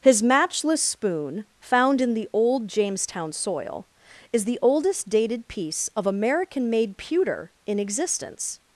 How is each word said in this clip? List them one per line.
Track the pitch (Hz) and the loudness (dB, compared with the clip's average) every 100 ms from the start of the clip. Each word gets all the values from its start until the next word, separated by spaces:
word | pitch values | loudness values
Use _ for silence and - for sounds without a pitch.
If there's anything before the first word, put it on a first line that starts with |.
His | 269 220 | 6 6
matchless | 233 269 349 - 302 320 | 4 4 2 0 0 0
spoon | - - 208 165 143 175 214 _ | 0 -2 -2 -2 -4 -8 -12 _
found | - 247 262 269 | 0 4 4 2
in | 247 | 2
the | 226 - | 0 -2
old | 208 233 262 214 | 2 2 2 0
Jamestown | 214 202 190 - 185 160 | 0 0 -2 -6 -6 -8
soil | - 208 156 - 76 - _ - - - | -6 -4 -4 -6 -10 -14 _ -20 -20 -2
is | 240 | 0
the | 202 247 | 0 2
oldest | 247 294 370 381 - | 4 4 2 -2 0
dated | 214 226 226 - | 0 2 -4 -8
piece | - 156 - - | -8 -6 -6 -6
of | - 196 | -2 -2
American | 196 220 311 370 285 233 | 0 0 0 -2 -4 0
made | 226 226 196 | 0 -2 -6
pewter | - 330 277 85 117 _ - | -2 0 0 -4 -10 _ -4
in | 202 | -4
existence. | 202 208 359 - - - - - _ | -2 -4 -4 -4 -8 -10 -10 -10 _